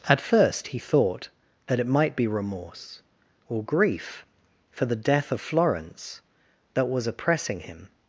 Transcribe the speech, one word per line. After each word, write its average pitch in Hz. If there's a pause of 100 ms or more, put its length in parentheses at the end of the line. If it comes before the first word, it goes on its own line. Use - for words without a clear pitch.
At 135
first -
he 123
thought 113 (400)
that 123
it 120
might 143
be 123
remorse, 101 (460)
or 110
grief, 147 (480)
for -
the 117
death 139
of 117
Florence 107 (520)
that 131
was 127
oppressing 117
him. 87 (200)